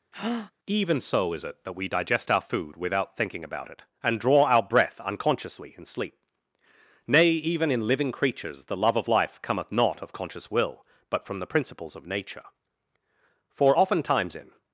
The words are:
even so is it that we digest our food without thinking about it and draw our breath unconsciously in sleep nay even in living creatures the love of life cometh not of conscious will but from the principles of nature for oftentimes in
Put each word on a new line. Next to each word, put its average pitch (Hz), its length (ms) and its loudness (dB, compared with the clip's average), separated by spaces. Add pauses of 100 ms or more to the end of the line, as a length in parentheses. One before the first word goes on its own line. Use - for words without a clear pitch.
(640)
even 180 340 0
so 95 320 0
is 76 120 -6
it 76 200 -12
that 92 120 -8
we 95 120 -6
digest 92 420 0
our 104 100 4
food 82 360 -6
without 90 400 -2
thinking 98 260 -4
about 73 280 -10
it 76 120 -20 (200)
and 117 180 0
draw 139 260 4
our 123 160 6
breath 110 380 2
unconsciously 95 760 -4
in 87 80 -18
sleep - 300 -8 (960)
nay 160 220 6
even 160 420 0
in 113 160 0
living 131 240 0
creatures 78 540 -4
the 98 100 -4
love 107 200 2
of 110 120 0
life 101 340 2
cometh 98 300 -4
not 104 320 2
of - 80 -16
conscious 90 400 -10
will 104 340 -2 (240)
but - 140 -2
from 98 160 -8
the 90 80 -6
principles - 480 -4
of 71 100 -14
nature 95 380 -6 (1040)
for 139 260 4
oftentimes 139 600 2
in 73 140 -14 (240)